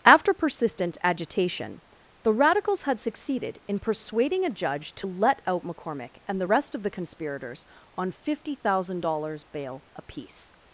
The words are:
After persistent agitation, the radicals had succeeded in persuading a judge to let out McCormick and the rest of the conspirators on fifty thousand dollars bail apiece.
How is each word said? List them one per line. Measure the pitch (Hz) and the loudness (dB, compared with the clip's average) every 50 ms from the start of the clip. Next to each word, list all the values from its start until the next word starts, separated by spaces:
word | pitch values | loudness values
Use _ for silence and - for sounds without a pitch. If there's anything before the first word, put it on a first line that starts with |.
| _ | _
After | 233 277 320 - 415 381 | 10 10 10 8 2 0
persistent | - 330 294 - - 240 208 - - 180 175 170 - - | 2 0 -2 0 0 0 0 0 -2 -4 -4 -4 0 0
agitation, | 180 170 156 170 - - - 180 175 - - 110 104 101 - _ _ - - - _ _ _ _ | 0 0 0 -4 -4 0 0 0 0 -2 -4 -8 -10 -10 -16 _ _ -20 -20 -20 _ _ _ _
the | 226 214 | 0 4
radicals | 226 277 311 359 415 - 427 403 - - | 6 4 4 4 2 2 0 -2 0 0
had | 285 254 214 | -2 -2 0
succeeded | - 226 214 - - - 269 240 - 123 - - - | -2 -4 -4 -4 -4 -4 -4 -4 -4 -6 -10 -10 -6
in | - 196 | -4 -4
persuading | 196 - 220 208 - - - 214 226 254 294 359 370 381 | -2 -2 -2 -2 -2 -4 -2 0 2 2 2 2 0 0
a | 330 | -2
judge | 202 - 175 143 139 147 156 - - | -2 -2 -2 -2 -2 -2 -6 -10 -10
to | - - | -8 -8
let | 196 180 180 208 254 269 - - | -8 -2 2 2 2 2 2 -2
out | 190 185 175 - | -2 -2 -2 -2
McCormick | 180 165 - - 165 151 139 120 127 - - - | -6 -10 -8 -10 -10 -8 -8 -10 -12 -16 -14 -8
and | - 196 190 | -6 -2 -2
the | 185 | 2
rest | 175 214 269 294 - - | 2 2 2 2 -2 -8
of | 247 | -6
the | 196 202 | -6 -6
conspirators | - - 175 - - - 165 147 139 135 135 120 123 - - - - - - - _ | -6 -6 -8 -8 -8 -8 -6 -6 -6 -8 -10 -10 -12 -12 -14 -16 -18 -20 -20 -12 _
on | - 185 185 | -4 -4 -4
fifty | 175 - - 294 302 - _ 302 285 | -6 -6 -4 -4 -4 -4 _ -8 -8
thousand | - - 220 190 190 180 175 185 175 | -2 0 0 0 0 0 -2 -6 -2
dollars | 165 165 160 151 151 156 156 147 - | -2 -2 -2 -2 -4 -6 -8 -10 -12
bail | _ - 151 139 131 131 139 - - _ | _ -8 -8 -8 -8 -10 -12 -16 -16 _
apiece. | - - - - 143 120 - - - - - - - _ - | -18 -18 -14 -14 -14 -12 -12 -12 -10 -10 -12 -12 -14 _ -20